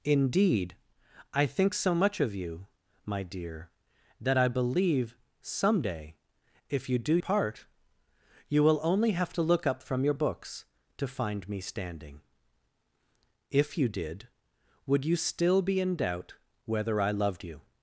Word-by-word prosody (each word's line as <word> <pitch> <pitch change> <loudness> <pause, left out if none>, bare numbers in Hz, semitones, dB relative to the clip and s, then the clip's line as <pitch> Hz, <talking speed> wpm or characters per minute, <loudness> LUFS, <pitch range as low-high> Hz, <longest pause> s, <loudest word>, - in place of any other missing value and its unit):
Indeed, 140 - +3 0.6
I 145 +1 +4
think 190 +8 +1
so 185 - +2
much 200 +4 +2
of 135 -9 +1
you, 90 -1 -7 0.4
my 100 -2 -3
dear, 85 -2 -9 0.5
that 135 0 +2
I 125 0 +6
believe 125 0 +1 0.3
some 200 -1 +2
day, 80 - -6 0.5
if 140 -2 -3
you 125 - +3
do 150 +8 +2
part, 175 - -1 0.8
you 150 0 +4
will 155 0 +5
only 200 +7 +3
have 180 -2 -1
to 170 - 0
look 170 +1 +2
up 130 +1 0
from 130 +1 -1
your 145 - +4
books 150 +1 -4 0.3
to 140 - -2
find 105 - -4
me 100 -1 -5
standing. 85 -7 -8 1.3
If 145 +5 +2
you 135 -5 +3
did, 85 -7 -7 0.6
would 140 0 +2
you 165 +3 +2
still 175 +3 +3
be 190 0 +1
in 185 -1 0
doubt 90 - -3 0.3
whether 110 -1 0
I 100 +1 +2
loved 100 -3 -1
you? 80 -4 -11
130 Hz, 150 wpm, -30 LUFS, -, 1.3 s, I